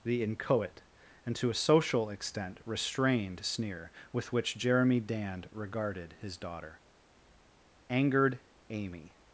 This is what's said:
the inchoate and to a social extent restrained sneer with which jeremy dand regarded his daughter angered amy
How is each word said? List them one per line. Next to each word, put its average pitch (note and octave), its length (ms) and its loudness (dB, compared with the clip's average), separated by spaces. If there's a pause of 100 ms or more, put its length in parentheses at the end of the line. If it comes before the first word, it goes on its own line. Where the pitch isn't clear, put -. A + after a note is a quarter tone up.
the A#2+ 200 2
inchoate G#2+ 600 0 (420)
and A#2+ 100 -4
to B2 140 0
a A2 60 -2
social C3+ 540 4
extent G2 560 -8
restrained A2+ 760 0
sneer F#2 500 -6 (200)
with B2 200 -4
which A#2 260 0
jeremy B2+ 420 4
dand G#2 520 -6
regarded G2+ 720 -6
his F#2+ 160 -8
daughter D#2+ 420 -10 (1080)
angered C3+ 500 4 (300)
amy F2+ 440 -8 (200)